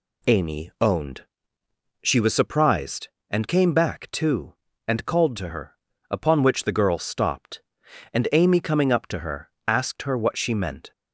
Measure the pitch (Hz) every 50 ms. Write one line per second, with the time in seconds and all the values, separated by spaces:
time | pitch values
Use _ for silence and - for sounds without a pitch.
0 | _ _ _ _ _ - 117 98 87 80 76 76 82 85 _ _ 113 110 95 82
1 | 73 67 65 - - _ _ _ _ _ _ _ _ _ _ _ _ _ _ _
2 | - - - 123 104 110 - - 131 _ - 151 156 143 107 78 67 67 - -
3 | - _ _ _ _ _ - 107 110 - 170 180 185 180 147 156 170 135 76 -
4 | - - - - 160 156 139 92 69 - _ _ _ _ _ _ _ - 113 113
5 | - - 151 175 170 147 120 - 95 85 78 80 67 - _ _ _ _ _ _
6 | _ _ - 98 - 151 160 151 131 135 123 - - 113 92 107 104 95 87 80
7 | - - - - 107 85 69 - _ _ - - _ _ _ _ _ - - -
8 | - - - 120 117 - - 160 175 180 180 175 - - 156 151 143 135 127 113
9 | - _ - 85 80 80 71 73 - _ _ _ _ - 110 120 135 - - -
10 | - 143 131 123 107 110 - - - - 113 104 92 78 69 76 - - _ _
11 | _ _